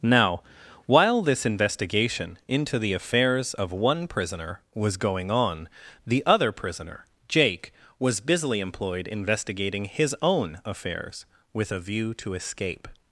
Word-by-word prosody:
Now, 115 -6 +5 0.4
while 230 +3 +7
this 140 - +1
investigation 105 -4 0
into 140 0 0
the 105 -3 0
affairs 125 +6 +2
of 95 -3 -4
one 145 - +1
prisoner 90 - -6
was 105 -3 -1
going 95 -2 -2
on, 105 -9 0 0.4
the - - +1
other - - +6
prisoner, - - -9 0.2
Jake, - - +3 0.3
was 125 -6 +1
busily 145 - +1
employed 90 -1 -5
investigating 100 -1 -2
his 145 +8 0
own 160 - +1
affairs - - -8 0.3
with 110 -1 -3
a 95 - -3
view 110 +5 -4
to 100 -4 -8
escape. 90 - -6
105 Hz, 135 wpm, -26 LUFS, 95-125 Hz, 0.4 s, while